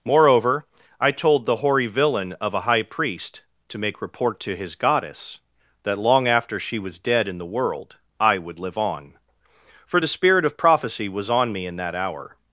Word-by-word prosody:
Moreover 145 -1 +5 0.3
I 135 - +4
told 145 -3 +2
the - - +1
hoary 135 -2 +2
villain 110 -7 0
of 105 +2 -5
a - - -1
high 115 -2 +2
priest - - -6 0.3
to - - -10
make - - -4
report - - -3
to - - -5
his - - -9
goddess - - -1 0.4
that 100 -1 -2
long 125 +4 +4
after 120 0 +2
she 115 - -4
was 95 -4 -9
dead 115 +1 +1
in 95 -2 -7
the 85 - -9
world, 115 +9 -4 0.2
I 110 -3 +5
would 85 -1 -12
live 95 +2 -8
on, 70 -10 -4 0.7
for 180 - +3
the 170 -2 +3
spirit 185 +2 +4
of 150 0 -1
prophecy 135 -10 +3
was 100 +2 -6
on 120 -1 +2
me 95 -2 -6
in 90 -1 -10
that 90 -1 -5
hour. 95 0 -6
115 Hz, 190 wpm, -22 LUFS, 95-135 Hz, 0.7 s, Moreover